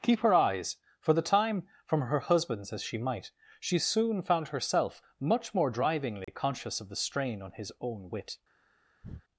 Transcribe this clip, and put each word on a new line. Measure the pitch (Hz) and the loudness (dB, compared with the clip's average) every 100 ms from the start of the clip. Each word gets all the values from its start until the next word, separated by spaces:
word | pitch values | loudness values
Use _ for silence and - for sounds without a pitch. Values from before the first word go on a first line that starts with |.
Keep | - 233 | 4 4
her | 226 | 6
eyes, | 180 123 95 87 - _ _ | 6 6 2 -4 -10 _ _
for | - | 2
the | 156 | 2
time, | 160 202 220 202 - _ | 4 2 4 -2 -6 _
from | _ 156 | _ 0
her | 120 143 | 2 0
husband's | - 170 - 107 98 | 4 2 2 -6 -4
as | 107 | -8
she | - 110 | -6 -4
might, | 127 110 - _ _ _ | -4 -6 -10 _ _ _
she | - 175 | -2 0
soon | - 220 226 208 | 2 2 2 0
found | - 170 156 | 2 0 0
herself | 135 - 180 113 - _ _ | -4 0 2 0 -4 _ _
much | 139 240 - | 0 0 0
more | 196 139 | 0 0
drivingly | 117 156 160 135 101 95 | 2 0 0 -2 -6 -10
conscious | - 139 127 113 - | -4 -4 -2 -6 -8
of | 98 | -8
the | |
strain | 98 - 143 135 104 | -6 -4 -2 -4 -4
on | 95 | -8
his | - 104 - | -10 -12 -6
own | 123 110 92 | -8 -6 -8
wit. | 107 - - _ _ _ _ _ _ - - _ | -8 -8 -16 _ _ _ _ _ _ -14 -14 _